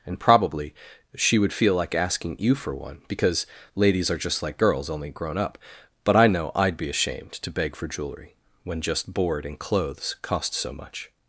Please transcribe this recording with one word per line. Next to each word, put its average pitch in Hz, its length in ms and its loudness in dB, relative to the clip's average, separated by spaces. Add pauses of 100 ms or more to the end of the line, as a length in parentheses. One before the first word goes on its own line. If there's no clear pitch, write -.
And 90 140 -8
probably 80 540 4 (420)
she - 220 2
would 101 160 2
feel 101 220 4
like 87 180 -2
asking 87 460 -2
you 120 160 4
for - 180 -6
one, 67 340 -10
because 92 380 0 (300)
ladies 98 340 4
are 85 80 0
just - 240 -4
like 73 160 -6
girls, 78 320 2
only 76 200 -6
grown 78 280 -6
up, 98 200 -4 (460)
but 101 120 4
I 113 120 8
know 85 280 0
I'd 92 220 0
be 78 120 -4
ashamed 71 440 -4
to - 160 -8
beg 80 260 -4
for 82 120 -8
jewelry - 480 -8 (280)
when 82 180 -6
just 80 300 -4
board 80 340 0
and 73 120 -8
clothes - 640 -4
cost - 320 -4
so 69 180 -6
much. - 380 -14 (180)